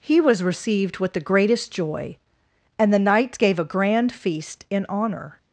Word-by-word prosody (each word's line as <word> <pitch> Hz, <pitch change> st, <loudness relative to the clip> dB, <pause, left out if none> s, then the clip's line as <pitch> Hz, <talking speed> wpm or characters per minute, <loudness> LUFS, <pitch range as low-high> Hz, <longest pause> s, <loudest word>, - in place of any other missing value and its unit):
He 310 Hz, +2 st, +4 dB
was 245 Hz, -, +4 dB
received 195 Hz, +1 st, -2 dB
with 185 Hz, -1 st, -3 dB
the 185 Hz, -, -2 dB
greatest 205 Hz, +7 st, +2 dB
joy; 165 Hz, -5 st, -6 dB, 0.6 s
and 215 Hz, -2 st, +4 dB
the 205 Hz, -, +5 dB
knights 215 Hz, +6 st, +2 dB
gave 195 Hz, -5 st, +2 dB
a 170 Hz, -, 0 dB
grand 205 Hz, +8 st, +1 dB
feast 160 Hz, -5 st, -7 dB
in 200 Hz, -1 st, -2 dB
honor. 205 Hz, +2 st, -5 dB
200 Hz, 175 wpm, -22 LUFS, 185-230 Hz, 0.6 s, the